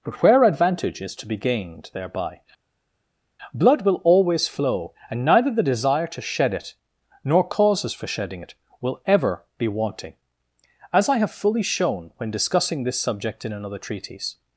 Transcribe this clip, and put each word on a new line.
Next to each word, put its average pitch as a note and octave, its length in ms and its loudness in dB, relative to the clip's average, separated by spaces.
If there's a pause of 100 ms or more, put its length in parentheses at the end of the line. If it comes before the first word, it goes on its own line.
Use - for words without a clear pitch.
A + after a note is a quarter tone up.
But - 200 -4
where B3 200 8
advantage F3 580 2
is F#2+ 160 -8
to - 100 -14
be G#2+ 100 -2
gained G2+ 560 -4
thereby, F2+ 480 -6 (1120)
blood F#3+ 280 4
will F#3+ 220 0
always F3 440 4
flow, G#2+ 460 -2 (160)
and A#2+ 160 -4
neither A#3 240 4
the A3 140 0
desire C3+ 440 0
to - 140 -12
shed B2 320 -2
it, - 200 -10 (500)
nor C#3+ 220 2
causes G#3 460 0
for - 140 -10
shedding F#2 360 -8
it - 140 -16 (280)
will B2+ 240 -6
ever C#3 380 2 (140)
be A#2+ 100 0
wanting, G2+ 460 -4 (800)
as G3+ 160 4
I C4+ 100 2
have G#3+ 120 0
fully A3 320 0
shown D3 540 -2
when A2 160 -6
discussing D3+ 500 0
this B2 160 -2
subject G#2+ 460 -4
in G#2+ 80 -6
another G2+ 260 -8
treatise. - 580 -10 (200)